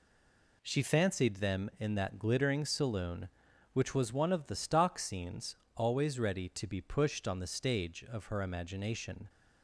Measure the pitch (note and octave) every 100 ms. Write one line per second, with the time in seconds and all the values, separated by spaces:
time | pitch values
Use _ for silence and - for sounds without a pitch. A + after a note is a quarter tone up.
0 | _ _ _ _ _ _ - C#3+ - D3+
1 | F#3+ - B2 G2 G2+ F#2+ G2+ - G#2+ G#2
2 | F#2+ G2 A2 A#2+ C#3 C#3 D3 - C#3 G2+
3 | F2 F2+ F#2+ _ _ _ _ C3 C3 C3+
4 | A2+ C3 D#3+ E3+ C#3 G2 - D#3 F3+ -
5 | - F#2+ F2 G#2+ - - _ - A2+ B2+
6 | D3+ B2+ A2 F#2+ F2+ - G2 F#2+ - -
7 | D3 - - F#2 F2+ - C3 A#2 E2+ E2
8 | - A#2 - G#2 F#2+ F2 F2 G2 G2+ A2+
9 | - F#2+ G#2 _ _ _